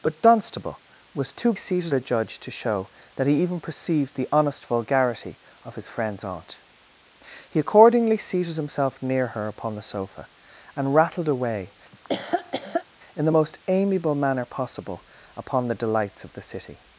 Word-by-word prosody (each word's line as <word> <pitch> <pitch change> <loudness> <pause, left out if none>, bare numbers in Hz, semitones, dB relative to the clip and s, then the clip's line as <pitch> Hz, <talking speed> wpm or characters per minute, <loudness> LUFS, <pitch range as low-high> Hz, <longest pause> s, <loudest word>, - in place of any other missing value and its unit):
But 155 0 -3
Dunstable 230 -2 +4 0.3
was - - -2
too 235 -1 +1
seated 180 -5 0
a 135 - +4
judge 120 -3 -2
to - - -5
show 105 -3 -2 0.3
that 135 - -1
he 145 0 +4
even 180 0 -1
perceived 150 -2 0
the 130 - -3
honest 150 -1 +2
vulgarity 120 0 0 0.2
of - - -14
his - - -5
friend's 110 -3 -4
aunt: 90 -5 -9 0.9
he - - 0
accordingly 225 +7 +8
seated 180 -5 0
himself 140 -4 -2
near 130 -3 -1
her 105 -1 -4
upon 110 +1 -7
the 105 - -9
sofa, 100 -2 -5 0.5
and 140 0 0
rattled 165 +1 +3
away, 120 -9 -2 1.4
in 150 -2 -1
the 160 0 +4
most 155 -1 +3
amiable 185 -4 +2
manner 135 -3 0
possible, 130 +1 -7 0.3
upon 125 -1 -2
the 115 - -1
delights 110 -4 -2
of - - -18
the - - -12
City. - - -6
140 Hz, 155 wpm, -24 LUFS, 115-165 Hz, 1.4 s, accordingly